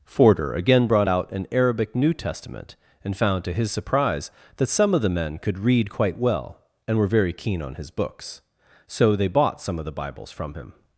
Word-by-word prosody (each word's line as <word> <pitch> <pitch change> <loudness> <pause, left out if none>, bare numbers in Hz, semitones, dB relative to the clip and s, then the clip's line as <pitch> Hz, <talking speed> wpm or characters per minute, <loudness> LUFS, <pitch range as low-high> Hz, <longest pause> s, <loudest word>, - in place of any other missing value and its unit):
Forder - - +5
again 125 +8 +4
brought 105 -3 +3
out 90 -1 0
an 95 -1 -5
Arabic 120 -4 +1
New 145 +6 +3
Testament - - -10 0.3
and 100 -1 -5
found 95 -5 0
to 90 - -4
his 110 +2 -2
surprise - - -1 0.3
that 135 - 0
some 205 -3 +3
of 165 - +2
the 105 - +2
men 80 -3 -3
could 100 -3 -4
read 115 -1 +2
quite 105 -1 -1
well 125 -2 -2 0.3
and 110 0 0
were 105 -2 +3
very 100 -5 +2
keen 90 -3 -5
on 65 -2 -10
his - - -12
books. - - -7 0.5
So 110 -3 +3
they 100 -1 0
bought - - +2
some 85 - -5
of 80 - -8
the 80 - -8
Bibles 70 -2 -10
from - - -9
him. - - -14
105 Hz, 210 wpm, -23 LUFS, 90-120 Hz, 0.5 s, Forder